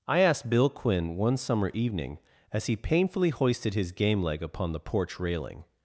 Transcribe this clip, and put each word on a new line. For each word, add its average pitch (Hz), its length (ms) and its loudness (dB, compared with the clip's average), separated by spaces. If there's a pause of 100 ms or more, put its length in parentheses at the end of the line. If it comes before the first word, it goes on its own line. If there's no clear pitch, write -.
I 147 120 2
asked 160 320 2
Bill 123 200 6
Quinn 87 460 0
one 110 200 2
summer 107 380 0
evening 95 440 -4 (340)
as 110 140 -4
he 117 100 0
painfully 180 540 0
hoisted 123 440 0
his 92 180 -2
game 104 300 2
leg 78 200 -2
upon 82 300 -4
the 80 80 -4
porch - 400 -4
railing. 82 440 -4 (200)